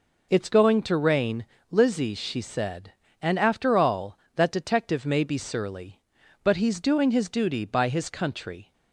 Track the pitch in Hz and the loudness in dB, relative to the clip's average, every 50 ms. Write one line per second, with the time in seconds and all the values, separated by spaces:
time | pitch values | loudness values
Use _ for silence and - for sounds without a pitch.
0 | _ _ _ _ _ _ 185 180 - - - 220 214 220 220 220 202 - 185 156 | _ _ _ _ _ _ 0 0 0 4 4 6 6 6 4 2 2 0 0 2
1 | 147 160 156 139 123 113 113 117 117 _ _ _ _ _ 170 202 240 262 196 160 | 4 2 2 2 2 0 -2 -4 -8 _ _ _ _ _ 2 4 4 4 2 -2
2 | 135 110 104 - - - - 127 110 - - 123 107 98 87 87 98 - _ _ | -4 -4 -4 -6 -8 -6 -6 -6 -8 -6 -6 -4 -4 -4 -6 -10 -16 -20 _ _
3 | _ _ _ _ - 165 185 180 196 226 220 - - 262 233 196 165 131 104 95 | _ _ _ _ -4 -2 0 2 0 0 0 0 0 2 2 4 4 2 2 -2
4 | 95 101 - _ _ _ _ - 165 175 - 185 - - 226 233 _ - 170 139 | -6 -10 -14 _ _ _ _ 0 0 0 0 -6 -4 -2 -2 -2 _ -2 -4 -2
5 | 127 147 143 147 151 143 147 131 - - - 120 104 98 95 92 90 98 101 _ | -2 -2 0 0 0 -2 -4 -6 -6 -6 -6 -6 -6 -6 -8 -10 -14 -16 -18 _
6 | _ _ _ _ _ _ _ _ _ 202 202 170 214 233 202 175 - 269 294 302 | _ _ _ _ _ _ _ _ _ 0 2 2 0 0 -2 0 0 0 2 2
7 | 285 269 226 247 214 175 - 233 226 180 139 113 107 101 - 127 123 123 131 165 | 2 2 2 0 -2 0 -2 -2 -2 0 -2 -2 -4 -2 0 0 0 2 0 -4
8 | 156 - - - 185 147 - - - 98 87 87 104 _ _ _ _ _ | -4 -6 -6 -6 -6 -6 -6 -8 -12 -12 -14 -14 -18 _ _ _ _ _